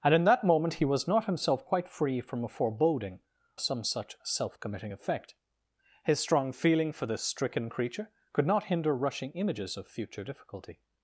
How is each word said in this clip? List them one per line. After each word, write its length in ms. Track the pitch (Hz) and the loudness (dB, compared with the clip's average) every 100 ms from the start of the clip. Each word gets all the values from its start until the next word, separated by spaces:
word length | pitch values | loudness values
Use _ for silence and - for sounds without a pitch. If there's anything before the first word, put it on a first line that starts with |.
And 100 | 147 | 6
in 100 | 165 | 6
that 200 | 175 247 | 6 4
moment 320 | 196 156 165 | 6 4 2
he 100 | - | 0
was 220 | 139 139 - | 2 2 2
not 180 | 220 | 0
himself 400 | 220 175 - 131 | 2 -2 0 0
quite 220 | - 185 180 | 0 -2 -2
free 340 | - 147 127 | -2 -2 -2
from 220 | - 123 | -4 -6
a 60 | 113 | -6
foreboding 680 | - 120 110 160 143 101 92 _ _ _ - | -2 -2 4 2 2 -4 -10 _ _ _ -8
some 240 | - 123 | -4 -4
such 320 | 101 117 107 - | -4 -6 -8 -12
self 340 | - - 107 - | -8 -4 -4 -4
committing 340 | 113 98 104 | -8 -8 -8
effect. 440 | 98 - 147 - _ _ _ _ _ _ _ | -8 -4 -4 -6 _ _ _ _ _ _ _
His 140 | - 147 | 0 0
strong 340 | - 156 135 | 2 2 2
feeling 400 | 127 165 160 156 | 2 4 4 0
for 120 | - | -4
this 180 | 117 110 | -4 -2
stricken 460 | - - 127 135 113 | -4 -2 -2 -2 -4
creature 400 | - 120 - 214 _ _ | -2 -4 -4 -10 _ _
could 140 | - 147 | 0 2
not 180 | 208 | 0
hinder 300 | - 170 156 | 0 0 0
rushing 360 | 131 135 - 131 | 0 -2 -2 -8
images 460 | 170 107 104 95 - | -2 -2 -2 -6 -8
of 100 | 95 | -10
future 360 | - 104 - | -8 -8 -8
difficulty. 560 | 95 - - 98 - 82 _ _ | -10 -12 -12 -14 -14 -18 _ _